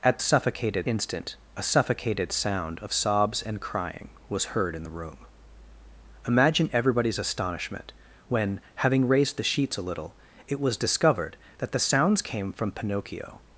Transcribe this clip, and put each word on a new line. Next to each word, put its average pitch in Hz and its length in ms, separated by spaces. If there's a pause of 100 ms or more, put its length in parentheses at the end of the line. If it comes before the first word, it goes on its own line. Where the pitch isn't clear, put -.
At 127 160
suffocated 113 720
instant 107 500 (200)
a - 60
suffocated - 680
sound 87 480
of 101 120
sobs 104 500
and 107 180
crying - 500 (200)
was - 260
heard 90 200
in 80 80
the 78 80
room. 82 280 (1080)
Imagine 147 440
everybody's 120 480
astonishment - 760 (340)
when, 101 320 (160)
having 131 320
raised 135 300
the - 60
sheets - 340
a 98 40
little, 85 340 (320)
it 139 120
was 131 160
discovered 107 640 (220)
that 127 120
the 135 80
sounds 170 420
came 98 300
from 104 200
Pinocchio. - 680 (160)